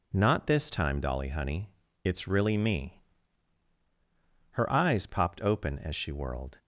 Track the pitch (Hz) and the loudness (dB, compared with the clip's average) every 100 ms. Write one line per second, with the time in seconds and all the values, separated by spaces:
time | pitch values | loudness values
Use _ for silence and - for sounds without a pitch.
0 | _ 95 110 170 - 151 - - 76 69 | _ 4 4 4 2 0 0 0 0 0
1 | 67 67 65 73 71 78 104 _ _ _ | -2 -2 -4 -4 -4 -4 -6 _ _ _
2 | 95 87 - 98 104 107 110 87 65 - | -4 -4 0 2 2 2 0 -2 -6 -14
3 | _ _ _ _ _ _ _ _ _ _ | _ _ _ _ _ _ _ _ _ _
4 | _ _ _ _ _ - 117 135 175 110 | _ _ _ _ _ -2 2 2 4 2
5 | - - 87 - 101 107 76 69 - - | 0 0 0 0 0 0 -2 -4 -6 -6
6 | - 71 67 62 65 - | -6 -4 -6 -6 -10 -14